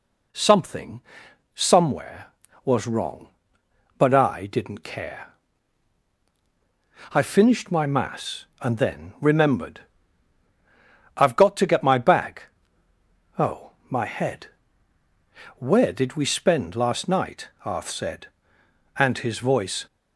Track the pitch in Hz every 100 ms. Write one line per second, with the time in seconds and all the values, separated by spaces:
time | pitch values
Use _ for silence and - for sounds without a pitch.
0 | _ _ _ - - 202 - - - 120
1 | _ - - _ _ - - 185 165 85
2 | - - - _ _ _ - 120 120 113
3 | 82 - - _ _ _ _ _ _ _
4 | 139 135 123 82 101 113 104 101 - -
5 | 78 - - _ _ _ _ _ _ _
6 | _ _ _ _ _ _ _ _ _ _
7 | - 147 139 - 226 240 - 170 147 139
8 | 92 - - - - _ 127 113 117 71
9 | 82 - 147 156 151 117 73 - _ _
10 | _ _ _ _ _ _ _ _ _ _
11 | _ - 139 - 196 - 180 160 135 127
12 | 151 160 - - - _ _ _ _ _
13 | _ _ _ - 139 - - _ _ 127
14 | 104 - 170 - - _ _ _ _ _
15 | _ _ _ - - _ 123 214 - -
16 | 131 156 139 - - 165 82 110 120 120
17 | - 185 - - - _ 107 90 - -
18 | 92 - - _ _ _ _ _ _ -
19 | 135 117 120 101 123 135 95 - - _
20 | _